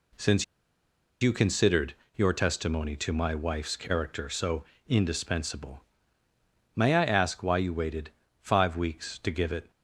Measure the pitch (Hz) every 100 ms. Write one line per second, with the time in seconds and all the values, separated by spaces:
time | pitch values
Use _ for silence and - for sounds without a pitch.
0 | _ - - 101 - _ _ _ _ _
1 | _ _ 123 120 101 - 104 87 69 -
2 | _ - 98 - 90 - 85 80 76 73
3 | - 80 82 78 82 78 76 - - 85
4 | 78 - 73 - 92 80 - _ - 117
5 | 87 80 - 85 78 76 76 67 _ _
6 | _ _ _ _ _ _ _ - 113 165
7 | 156 101 90 - 92 90 92 82 80 80
8 | 76 _ _ _ - 101 90 85 85 80
9 | - - - 80 82 82 - _